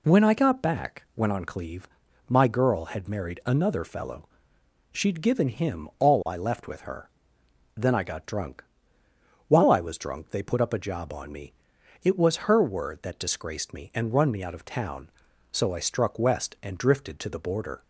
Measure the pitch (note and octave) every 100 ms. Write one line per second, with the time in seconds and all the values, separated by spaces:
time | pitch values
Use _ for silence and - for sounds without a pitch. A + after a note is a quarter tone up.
0 | D3+ F#3+ G#3+ A3 C4+ C4 D#3 D3+ C2+ -
1 | _ - G#2+ G2 E2+ F#2+ E2+ F2 - _
2 | _ _ _ B2+ C3 A2+ C3 F2+ E2 G#2
3 | F#2 G#2 F2 E2+ - C3+ F#3+ F#2+ D#2+ -
4 | B1 B1 - _ _ _ _ _ _ -
5 | G3+ E3 G#3+ C4 C#3 G#2+ D#3+ E2 D#2 _
6 | C#3+ C3 E2+ F2 G2+ A#2+ - C#2+ - C2+
7 | - _ _ _ _ _ _ - B2 A#2+
8 | F2+ D#2+ - G#2+ D#2 - _ _ _ _
9 | _ _ _ _ _ D3+ D4 A2 E2 D2+
10 | D2 C#2 - G2+ - A#2+ A#2 G#2+ G2+ F2
11 | D#2+ D2+ C#2 D2 C#2+ _ _ _ _ _
12 | F#3 F#3+ E3 - - A3+ D3+ F#2+ C#2+ D#2
13 | F#2 - F2+ - E2 D#2 - - - A#2
14 | A#2 B2+ D3+ G#2 F2+ E2+ - C3+ G2 C2+
15 | - _ _ _ _ - G#2+ F2 - -
16 | A#2 - A#2+ G2 - - G2+ F2+ B2 C3+
17 | - D2 G#2 D#2+ F2 G#2 E2 C2